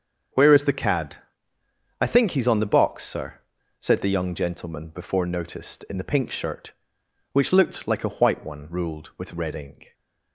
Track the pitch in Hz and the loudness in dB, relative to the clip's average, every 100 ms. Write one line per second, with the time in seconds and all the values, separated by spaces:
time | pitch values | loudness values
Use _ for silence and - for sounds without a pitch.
0 | _ _ _ - 147 143 - - 104 87 | _ _ _ 6 8 8 6 0 0 0
1 | 76 - _ _ _ _ _ _ _ _ | -2 -12 _ _ _ _ _ _ _ _
2 | 123 247 214 139 117 107 104 143 107 - | 2 2 2 0 2 2 2 2 2 -2
3 | - - 67 - _ _ _ _ - 117 | -6 -6 -8 -14 _ _ _ _ 0 2
4 | 101 95 92 90 87 87 85 78 80 82 | 2 0 -2 -2 -4 -4 -8 -10 -10 -12
5 | - 95 90 87 85 - - - - 95 | -4 -2 0 -4 -6 -8 -8 -10 -8 -8
6 | - 143 131 - 80 - - _ _ _ | -2 -2 -2 -4 -6 -8 -14 _ _ _
7 | _ _ _ 143 139 190 156 - - 110 | _ _ _ 0 2 2 2 -2 -4 -2
8 | 104 - 120 92 85 73 78 87 85 78 | -2 2 2 2 -8 -12 -6 -4 -4 -6
9 | - - 92 85 80 78 71 - - _ | -12 -12 -10 -6 -6 -6 -12 -16 -20 _
10 | _ _ _ | _ _ _